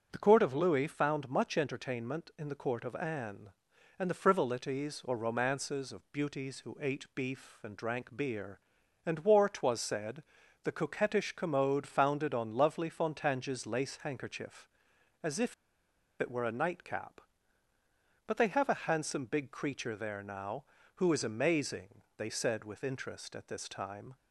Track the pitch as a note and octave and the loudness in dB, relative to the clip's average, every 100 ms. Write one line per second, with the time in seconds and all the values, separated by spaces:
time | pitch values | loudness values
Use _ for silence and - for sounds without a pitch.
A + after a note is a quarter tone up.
0 | _ - G3+ A3 F3+ C3 F3+ C#3 C#3 - | _ 2 8 8 8 2 2 2 0 2
1 | D3 D3+ B2 D3 A#3 E3 C#3 A#2+ - A#2+ | 2 2 0 -2 0 0 0 -4 -6 -6
2 | A#2 D#3 - - D3 C#3 D3 A#2 B2+ C#3 | -4 -8 -8 -10 -8 -4 -2 -2 -4 -6
3 | D#3+ D#3+ A2 G2+ G#2 _ _ _ - - | -4 -4 -6 -10 -18 _ _ _ -20 -6
4 | F#3 - G3 F#3+ C3 B2 - C3+ D3 - | -4 4 6 6 2 0 -2 -4 -4 -6
5 | - A#2+ A2+ A#2+ B2 C3+ - C#3+ C3 G2 | -4 0 0 2 2 0 -4 -6 -6 -12
6 | _ C#3+ D3 D3+ C3+ B2 A#2+ - D3 C#3 | _ -4 -4 -4 -8 -10 -12 -4 -4 -4
7 | - - C3 C3 - - A2 G2+ A2+ B2 | -8 -4 -4 -6 -12 -14 -14 -6 -4 -4
8 | - A#2 C#3+ G#2+ G2 F#2+ _ _ _ _ | -6 -4 -2 -2 -6 -12 _ _ _ _
9 | - D#3+ F3 G#3 G3+ - C3+ A2+ - G#2+ | -4 0 8 8 8 2 0 2 -2 -4
10 | G#2+ C3+ - _ - _ A#2 - D#3 - | -4 -10 -16 _ -20 _ -6 -2 -4 0
11 | G#3+ G#3 - - F3 C#3 C3+ C#3+ C3+ - | 2 2 -2 -6 0 2 4 2 0 4
12 | C#3 D3 D3+ B2+ A2+ A2 D#3 - E3 - | 4 4 0 -2 -2 4 4 4 -6 0
13 | E3 - D3+ C3 C3 B2+ A2 A#2 C#3 - | -2 0 0 0 -4 -6 -2 -2 -2 -6
14 | D3+ B2+ A2 - G#2+ - - _ _ _ | -8 -8 -8 -10 -12 -14 -20 _ _ _
15 | _ _ E3 D#3 A#3+ - _ _ _ _ | _ _ -4 -2 -2 -4 _ _ _ _
16 | _ _ C3+ B2 A#2 A#2 E3 F3 - F#2+ | _ _ -4 0 0 2 0 -2 -6 -6
17 | G2+ - _ _ _ _ _ _ _ _ | -6 -16 _ _ _ _ _ _ _ _
18 | _ _ - G#3+ A3+ C#4 C#4 G#3 - D#3+ | _ _ -6 0 2 4 2 0 0 0
19 | D3 D#3 A#2+ D3+ C3 - D#3 B2+ B2 G#2 | 0 -6 -2 -2 -2 -4 -4 -4 -6 -4
20 | A2 G2+ G2+ G2 G2 B2 _ _ - - | -6 -6 -8 -8 -6 -6 _ _ -20 0
21 | F3+ C#3 A#2 A2 D3 D#3+ C3 F#2 F#2+ - | 4 4 0 2 2 2 0 -8 -12 -20
22 | _ - A2 - C3 A2 G#2+ G2 C3+ C3 | _ -8 -6 -2 0 -2 -6 -6 -6 -6
23 | - G2 - G#2+ - G2+ - - G2 G2+ | -8 -10 -12 -14 -10 -10 -10 -8 -8 -8
24 | A#2 C3 _ | -14 -20 _